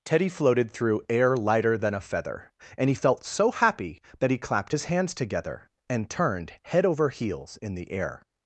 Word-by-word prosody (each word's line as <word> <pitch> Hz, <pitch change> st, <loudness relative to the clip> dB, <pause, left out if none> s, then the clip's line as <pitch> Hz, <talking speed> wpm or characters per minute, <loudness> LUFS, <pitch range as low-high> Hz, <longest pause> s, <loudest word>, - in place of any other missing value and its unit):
Teddy 165 Hz, +4 st, +3 dB
floated 125 Hz, -, +2 dB
through 110 Hz, -2 st, 0 dB
air 125 Hz, +2 st, +4 dB
lighter 110 Hz, 0 st, +3 dB
than 105 Hz, -2 st, -1 dB
a 100 Hz, -, -4 dB
feather, -, -, -6 dB, 0.3 s
and 130 Hz, +1 st, +2 dB
he 135 Hz, -, +3 dB
felt 130 Hz, 0 st, +2 dB
so 215 Hz, +5 st, +2 dB
happy 195 Hz, -, +1 dB, 0.2 s
that 130 Hz, -, +2 dB
he 130 Hz, -, +2 dB
clapped 100 Hz, -2 st, -3 dB
his 150 Hz, -1 st, -1 dB
hands 180 Hz, +1 st, 0 dB
together 130 Hz, -6 st, -5 dB, 0.2 s
and 115 Hz, -5 st, -3 dB
turned 85 Hz, -4 st, -1 dB
head 180 Hz, +3 st, +2 dB
over 155 Hz, -5 st, +3 dB
heels 120 Hz, -7 st, -7 dB
in 100 Hz, -3 st, -7 dB
the 90 Hz, -1 st, -10 dB
air. -, -, -5 dB
125 Hz, 190 wpm, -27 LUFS, 110-155 Hz, 0.3 s, air